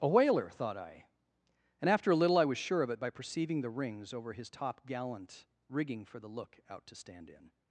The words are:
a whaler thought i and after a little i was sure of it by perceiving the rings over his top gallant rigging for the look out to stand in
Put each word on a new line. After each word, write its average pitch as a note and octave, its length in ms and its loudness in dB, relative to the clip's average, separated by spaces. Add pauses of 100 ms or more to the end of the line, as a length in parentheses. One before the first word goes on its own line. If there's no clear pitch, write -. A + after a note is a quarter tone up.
a D3 40 2
whaler F#3 420 4
thought G#2+ 280 -4
i E2 280 -14 (720)
and D3+ 80 2
after G#3 220 4
a F3 60 8
little F3 240 6
i D#3+ 60 8
was C3 120 0
sure F3+ 240 0
of B2+ 80 0
it A#2 100 -4
by B2 120 -4
perceiving D#3+ 500 -4
the A#2+ 80 -4
rings A2+ 460 -6
over A#2 180 -8
his A2 160 -12
top - 380 -6
gallant B2 580 -8 (240)
rigging B2+ 360 -4
for - 140 -14
the G#2+ 80 -14
look G#2+ 320 -12 (100)
out F#2+ 180 -14
to - 80 -20
stand F2 340 -16
in D#2+ 220 -20 (200)